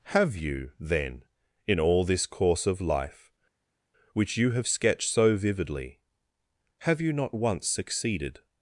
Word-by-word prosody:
Have 200 - +3
you, 70 -6 -6
then, 70 -5 -3 0.4
in 100 -6 +3
all 90 +3 +4
this 90 0 +1
course 90 0 +1
of 95 -1 0
life, 75 -5 -3 0.8
which 105 0 0
you 120 +2 +3
have 120 -2 -2
sketched - - +2
so 110 -1 +5
vividly, 90 -11 -4 0.8
have 165 -1 +1
you 160 -1 0
not 140 -4 -3
once 115 -4 -1
succeeded? 90 - -2
95 Hz, 140 wpm, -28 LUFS, 80-115 Hz, 0.8 s, so